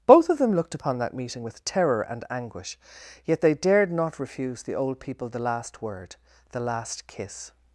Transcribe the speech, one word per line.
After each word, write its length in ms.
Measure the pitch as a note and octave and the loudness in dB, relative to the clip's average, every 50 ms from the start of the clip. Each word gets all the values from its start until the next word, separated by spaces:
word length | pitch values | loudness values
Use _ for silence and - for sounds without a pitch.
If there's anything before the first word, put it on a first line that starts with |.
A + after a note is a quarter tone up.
| _ | _
Both 240 | - C4+ E4+ D#4+ - | 10 10 10 10 4
of 80 | E4+ | 0
them 180 | C#4+ C#4 A3+ G3+ | 2 2 2 2
looked 200 | E3+ E3 _ - | 0 0 _ -10
upon 220 | - - D3 B2+ | -6 -4 -4 -2
that 160 | A#2+ A#2+ - - | -2 -4 -4 -4
meeting 320 | C3 B2 A#2+ - B2 A#2 | -8 -10 -10 -10 -10 -10
with 200 | A2+ - - _ | -10 -12 -10 _
terror 380 | - - G3 F3+ D3+ B2 A2 | -4 0 2 2 4 2 2
and 220 | - - A#2 A#2 - - | 0 -4 -6 -10 -8 -8
anguish, 480 | B2 B2+ A#2+ A2+ - F2+ F#2 - - _ _ - - - - - - - _ | -8 -8 -8 -10 -12 -12 -14 -14 -16 _ _ -20 -20 -20 -20 -20 -20 -12 _
yet 160 | - D#3+ - | -2 0 4
they 140 | - D#3+ D3+ | 4 2 2
dared 380 | C#3 - F#3 G3 G#3 G3+ F3 | 4 2 4 4 4 4 2
not 280 | E3+ E3 E3 D#3+ - - | 0 -2 -4 -4 -4 -8
refuse 420 | C3+ - - - C3 B2+ B2 - | -10 -10 -6 -8 -6 -6 -6 -8
the 120 | - - F#2+ | -8 -6 -4
old 260 | F#2 C3+ C3 C3 - | -2 -2 -4 -4 -6
people 280 | - C#3 B2+ - B2+ A#2+ | -8 -12 -8 -8 -8 -8
the 100 | A#2+ A#2+ | -6 -4
last 440 | A#2+ A#2+ A#2 A#2 A#2 - - - | -2 -2 -4 -4 -6 -12 -14 -10
word, 340 | A2+ A2 G2+ F#2 F#2 E2+ - _ _ _ _ _ _ _ | -10 -10 -10 -10 -14 -16 -20 _ _ _ _ _ _ _
the 80 | - B2 | -8 -6
last 480 | A#2+ A#2+ A#2 A2+ A#2 - - - - | -4 -4 -4 -4 -6 -8 -12 -12 -14
kiss. 440 | - - - G2+ G2 - - - - _ _ _ _ | -16 -12 -12 -12 -12 -12 -16 -18 -20 _ _ _ _